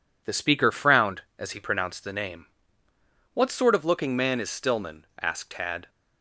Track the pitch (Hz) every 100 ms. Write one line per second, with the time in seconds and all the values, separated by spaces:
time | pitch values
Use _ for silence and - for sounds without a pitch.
0 | _ _ - - - 143 120 - 143 135
1 | 104 92 - - 98 104 - 101 92 -
2 | 101 98 101 82 - _ _ _ _ _
3 | _ _ _ - 254 - 247 202 156 175
4 | 139 127 131 127 101 - 131 113 87 78
5 | _ - 85 - - - 87 85 - _
6 | _ _